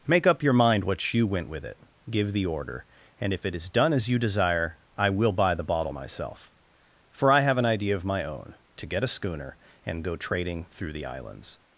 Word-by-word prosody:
Make 175 +4 +5
up 175 -2 +6
your 145 -2 +4
mind 115 -4 +5
what 95 0 -1
you 115 -1 +3
went 95 -4 -3
with 80 -2 -9
it; - - -12 0.3
give 105 -3 -1
the 100 -2 0
order, 80 -3 -6 0.3
and 100 - -2
if 95 0 -4
it 95 - -2
is 85 +1 -4
done 155 - +4
as 125 -4 +1
you 125 - +3
desire, 90 -8 +1 0.2
I 100 - +3
will 105 +3 +2
buy 95 -2 +3
the 85 0 -5
bottle 80 -1 -2
myself; 70 -3 -7 0.6
for 135 0 +3
I 145 +1 +8
have 135 -2 +3
an 125 - +2
idea 105 -3 +1
of 95 -1 -6
my 95 0 -1
own - - -10 0.2
to - - -5
get - - -3
a - - +2
schooner, 70 -6 -2 0.3
and 80 +1 -6
go 85 -2 -3
trading 85 0 -4
through 75 - -9
the 75 -1 -8
islands." 65 -1 -9
95 Hz, 225 wpm, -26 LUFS, 85-115 Hz, 0.6 s, I